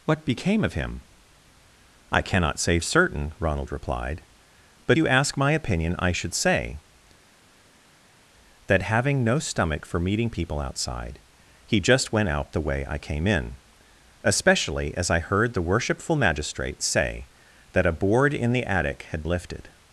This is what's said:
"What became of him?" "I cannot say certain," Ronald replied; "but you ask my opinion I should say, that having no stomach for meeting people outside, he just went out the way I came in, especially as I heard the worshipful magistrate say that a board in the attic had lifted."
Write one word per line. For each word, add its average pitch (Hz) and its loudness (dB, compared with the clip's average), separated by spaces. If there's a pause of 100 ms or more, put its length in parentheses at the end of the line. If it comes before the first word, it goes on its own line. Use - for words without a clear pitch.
"What 156 0
became 190 0
of - 0
him?" 64 -6 (1080)
"I - 2
cannot 85 2
say 85 2
certain," 78 0
Ronald 73 -2
replied; 65 -6 (600)
"but 127 4
you 156 2
ask 131 2
my 139 2
opinion 87 0
I 90 2
should 87 -6
say, 73 -2 (1900)
that 95 4
having 123 0
no 120 2
stomach 82 -2
for 90 -4
meeting 104 0
people 78 -4
outside, 60 -8 (460)
he 107 2
just 123 2
went 107 2
out 73 -2
the - 0
way 69 -2
I 76 -6
came 76 -4
in, 67 0 (680)
especially 80 0
as 90 -2
I 85 4
heard 107 0
the 92 -2
worshipful 110 0
magistrate 76 -2
say 60 -2 (440)
that 90 4
a 85 6
board 123 4
in 120 0
the 123 0
attic 73 -2
had 76 -6
lifted." - -4 (220)